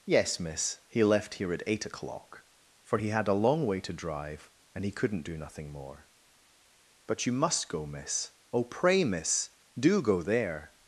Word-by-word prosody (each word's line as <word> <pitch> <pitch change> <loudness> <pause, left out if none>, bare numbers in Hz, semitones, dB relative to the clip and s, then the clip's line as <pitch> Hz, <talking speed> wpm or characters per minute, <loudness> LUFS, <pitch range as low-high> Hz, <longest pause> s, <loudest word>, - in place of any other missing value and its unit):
"Yes, - - +4
Miss, 80 -2 -2
he 115 - +2
left 105 0 +3
here 95 -4 -3
at 85 - -4
eight 110 0 0
o'clock, - - -12 0.4
for 115 - 0
he 110 -1 0
had 110 0 0
a 100 - +4
long 125 +10 +3
way 95 -1 0
to 95 - -7
drive, 75 -3 -8 0.2
and 95 +1 -6
he 100 - -2
couldn't 75 - -2
do 80 +1 -9
nothing 75 0 -12
more. 70 0 -15 1.0
But - - -2
you 125 - +2
must 165 +5 +2
go, 75 - -5
Miss, 70 -1 -3 0.2
oh 120 - +2
pray, 180 +9 +4
Miss, 85 - +1 0.3
do 195 +10 +5
go 90 - +2
there!" 100 -9 -1
100 Hz, 180 wpm, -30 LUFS, 80-115 Hz, 1.0 s, do